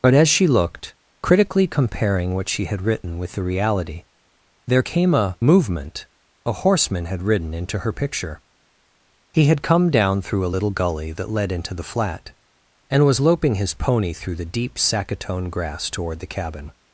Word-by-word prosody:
But 130 +1 +6
as 155 +3 +7
she 165 +5 +6
looked, 115 - 0 0.3
critically 190 +1 +4
comparing 100 - -1
what 95 0 -3
she - - -1
had 105 -3 -5
written 95 -5 -3
with 90 0 -7
the 95 - -4
reality, 90 -3 -2 0.6
there 130 +1 +4
came 175 +7 +2
a 100 -9 +1
movement 115 - +2 0.4
a - - -1
horseman 145 - +2
had 90 0 -6
ridden 95 -6 -1
into 90 +5 -5
her 110 +2 -3
picture. 80 - -5 0.9
He 155 -2 +5
had 155 -1 +3
come 170 +1 +4
down 100 -6 +3
through 95 +1 -2
a 90 +1 -3
little 105 +2 -1
gully 80 -4 -3
that 85 - -8
led 100 -3 -2
into 90 +1 -6
the 85 -2 -8
flat 75 - -5 0.6
and 140 +1 +5
was 135 -1 +4
loping 155 -5 +3
his 95 -2 0
pony 110 -10 0
through 90 +2 -7
the 85 - -7
deep 120 +9 -5
saccatone 95 -3 0
grass 85 -3 -4
toward 80 -2 -6
the 95 - -11
cabin. 80 -6 -9
100 Hz, 175 wpm, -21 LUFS, 90-130 Hz, 0.9 s, as